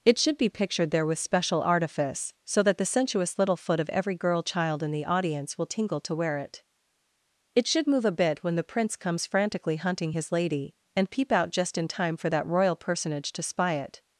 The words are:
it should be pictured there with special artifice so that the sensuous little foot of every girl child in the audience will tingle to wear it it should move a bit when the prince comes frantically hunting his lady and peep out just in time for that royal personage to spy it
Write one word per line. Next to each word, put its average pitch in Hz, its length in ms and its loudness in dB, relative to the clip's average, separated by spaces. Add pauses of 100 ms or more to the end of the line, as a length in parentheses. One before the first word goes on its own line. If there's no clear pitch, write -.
it 233 140 8
should 302 200 0
be 226 120 2
pictured 180 400 -2
there 160 160 2
with 160 140 0
special 175 420 0
artifice 165 720 0 (100)
so - 200 2
that 196 160 4
the 190 80 0
sensuous 220 500 0
little 190 200 2
foot 165 220 0
of 156 100 -2
every 190 260 -2
girl 175 260 0
child 160 400 -2
in 156 80 -2
the 151 160 -4
audience 165 540 -2
will 165 80 -2
tingle 190 340 -2
to - 140 -4
wear 156 240 -2
it - 240 -12 (920)
it 240 140 4
should 320 180 2
move 277 200 2
a 208 60 4
bit 165 320 2
when 170 120 0
the 165 80 0
prince - 320 -2
comes 170 320 -2
frantically 196 480 0
hunting 165 380 -2
his 165 200 -4
lady 160 420 -2 (220)
and 190 140 2
peep 269 200 -2
out 175 200 2
just - 260 -2
in 165 100 0
time 165 300 -2
for 165 140 -2
that 156 160 0
royal 175 300 2
personage 156 560 -4
to - 100 -8
spy 180 320 -2
it - 260 -8 (180)